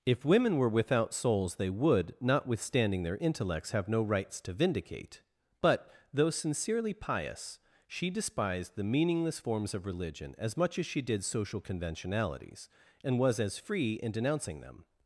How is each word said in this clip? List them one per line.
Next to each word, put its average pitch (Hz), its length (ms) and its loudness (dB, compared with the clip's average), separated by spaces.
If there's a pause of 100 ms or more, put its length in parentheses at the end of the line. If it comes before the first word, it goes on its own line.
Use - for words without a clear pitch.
If 123 220 2
women 208 320 6
were 127 120 4
without 113 440 2
souls, 101 420 2
they 95 140 -2
would, 101 500 2
notwithstanding 120 840 2
their 85 140 -2
intellects, 98 520 0
have 98 180 -2
no 113 140 2
rights 104 400 -2
to - 120 -8
vindicate. 123 680 -2 (400)
But, 147 300 4 (200)
though 151 200 4
sincerely 214 640 -2
pious, - 640 -6 (280)
she - 220 -4
despised 101 680 -2
the 104 80 -4
meaningless 165 560 2
forms 107 360 -2
of 95 120 -6
religion 82 520 -6
as 113 180 -4
much 175 240 0
as 170 60 -2
she - 160 -4
did 113 240 0
social 107 340 -4
conventionalities, 90 1080 -4 (340)
and 127 160 2
was 123 220 2
as 101 160 -2
free 139 400 -2
in 113 160 -4
denouncing 113 500 -2
them. 64 260 -18 (180)